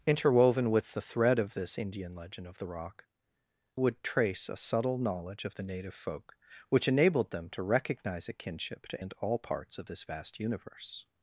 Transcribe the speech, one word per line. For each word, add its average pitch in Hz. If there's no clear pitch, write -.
Interwoven 127
with 110
the 107
thread 120
of 104
this -
Indian 95
legend 87
of 87
the 101
rock, 87
would 127
trace -
a -
subtle 123
knowledge 95
of 98
the 98
native 95
folk -
which 135
enabled 139
them 85
to -
recognize 98
a -
kinship -
to -
and 95
all 110
parts -
of 87
this -
vast -
universe. -